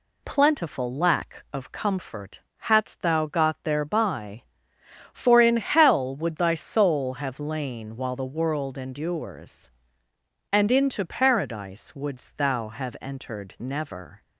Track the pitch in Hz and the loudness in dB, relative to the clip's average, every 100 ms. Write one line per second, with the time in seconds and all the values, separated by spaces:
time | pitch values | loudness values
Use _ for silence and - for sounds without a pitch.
0 | _ _ - - 294 302 165 - 123 135 | _ _ -6 4 4 4 -4 -4 -4 0
1 | 175 139 - - _ 139 - - 208 185 | 2 2 -2 -18 _ -10 -10 -4 -2 -2
2 | - 107 98 - _ _ - 220 - - | -6 -10 -10 -16 _ _ 2 2 2 -4
3 | 170 160 156 170 156 156 165 151 151 214 | 0 0 0 2 2 0 -2 -2 0 0
4 | 214 127 104 107 _ _ _ _ _ - | 0 -2 -6 -12 _ _ _ _ _ -20
5 | - - - 240 233 233 - 320 302 160 | -20 -2 6 8 8 4 2 6 6 6
6 | 131 139 165 160 170 165 - 226 196 151 | 0 -2 -2 2 0 0 0 4 4 4
7 | 131 120 135 135 147 156 139 120 107 113 | 0 -2 -6 -4 -4 -2 -4 -6 -8 -4
8 | 131 127 131 151 165 151 139 135 131 131 | -4 -2 -4 -2 0 0 -4 -6 -8 -6
9 | 160 170 110 76 82 - - _ _ _ | -4 -4 -6 -10 -14 -16 -20 _ _ _
10 | _ _ _ _ _ 208 202 262 277 - | _ _ _ _ _ 2 4 4 2 0
11 | 185 - 262 233 131 110 98 98 - 139 | -4 0 2 2 -2 -6 -8 -12 -14 -6
12 | 143 127 - - 143 123 110 107 127 - | -6 -6 -14 -2 0 0 -4 -6 -8 -6
13 | 135 135 - 107 98 - 127 139 156 92 | -10 -8 -8 -8 -10 -10 -6 -6 -6 -10
14 | 80 98 _ | -12 -18 _